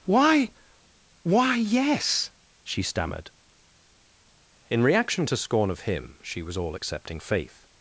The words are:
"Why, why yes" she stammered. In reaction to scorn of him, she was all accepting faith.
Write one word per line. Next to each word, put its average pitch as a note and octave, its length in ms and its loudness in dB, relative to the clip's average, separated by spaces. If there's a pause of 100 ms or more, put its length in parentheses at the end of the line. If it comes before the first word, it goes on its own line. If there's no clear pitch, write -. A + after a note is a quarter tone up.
"Why, C4+ 440 4 (720)
why B3 340 4
yes" B3 720 0 (320)
she - 180 -6
stammered. F2 500 -4 (1400)
In A#2 140 2
reaction F3+ 440 2
to B2+ 100 -2
scorn G#2+ 320 0
of F2+ 120 -6
him, C#2 400 -6
she - 200 -10
was E2+ 160 -8
all E2+ 180 -4
accepting E2 460 -8
faith. - 500 -4 (140)